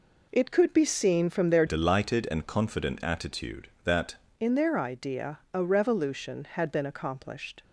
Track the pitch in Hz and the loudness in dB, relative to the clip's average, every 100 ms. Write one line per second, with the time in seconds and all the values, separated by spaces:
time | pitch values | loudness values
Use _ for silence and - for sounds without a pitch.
0 | _ _ _ 254 254 - 349 320 302 - | _ _ _ -2 2 2 4 4 2 2
1 | 202 170 170 208 175 165 160 78 82 98 | 2 4 2 2 4 4 4 2 4 4
2 | 104 117 - 78 - 107 107 - 73 65 | 2 0 0 -4 -2 -2 0 -2 -4 -4
3 | 80 85 73 - 62 - - _ - 87 | -4 -4 -6 -8 -10 -12 -16 _ 0 0
4 | 82 - _ _ 226 262 320 254 123 127 | 0 -12 _ _ -2 0 0 0 -4 -6
5 | 139 127 123 147 _ 185 175 196 214 220 | -8 -6 -8 -10 _ -4 2 2 2 0
6 | 143 135 - 127 143 - 160 156 139 - | -2 -4 -10 -10 -8 -4 -2 -2 -4 -6
7 | 147 131 - 135 - - _ | -8 -8 -12 -12 -12 -16 _